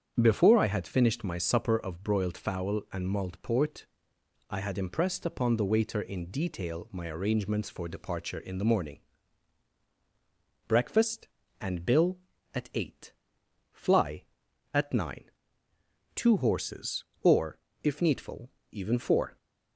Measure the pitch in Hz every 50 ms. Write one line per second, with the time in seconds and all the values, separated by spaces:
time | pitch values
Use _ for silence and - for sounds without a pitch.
0 | _ _ _ - 117 117 110 - 170 196 233 214 143 104 98 98 - - - 135
1 | 123 117 - - - 92 87 87 - - - 117 - - 113 - - 95 87 87
2 | 98 104 104 98 92 90 - - - - 95 92 92 98 104 107 - _ - 95
3 | 92 95 98 101 95 92 92 - - - 113 123 147 147 _ - - _ _ _
4 | _ _ _ _ _ _ _ _ _ _ 95 98 101 104 95 95 95 87 - -
5 | 175 190 - - - 175 - - 127 120 117 107 104 95 107 110 107 - - 113
6 | 95 - 101 92 87 87 107 135 170 170 - - 95 82 82 85 - - - 90
7 | 85 82 78 82 95 104 110 110 98 95 104 104 107 - - - 87 85 85 -
8 | - - 87 87 - - - 82 - 98 92 92 101 113 117 98 80 73 71 -
9 | _ _ _ _ _ _ _ _ _ _ _ _ _ _ _ _ _ _ _ _
10 | _ _ _ _ _ _ _ _ _ _ _ _ _ - 110 117 123 - - 220
11 | 226 - - - - _ _ _ _ _ _ _ 120 98 92 87 87 117 123 151
12 | 170 180 185 - _ _ _ _ _ _ - 127 - - - 123 90 - _ _
13 | - - _ _ _ _ _ _ _ _ _ _ _ _ _ - - - 190 175
14 | 95 73 76 78 _ _ _ _ _ _ _ _ _ _ - 143 139 - - 107
15 | 87 71 - - - - _ _ _ _ _ _ _ _ _ _ _ _ _ _
16 | _ _ _ - - 233 226 156 123 117 95 80 - - - - - - - -
17 | - _ _ _ - 180 147 90 80 78 - _ _ _ _ _ - 151 139 -
18 | 175 165 135 - - - - - 120 - _ _ _ _ - 104 92 101 117 120
19 | - - 175 101 71 - - _ _ _ _ _ _ _ _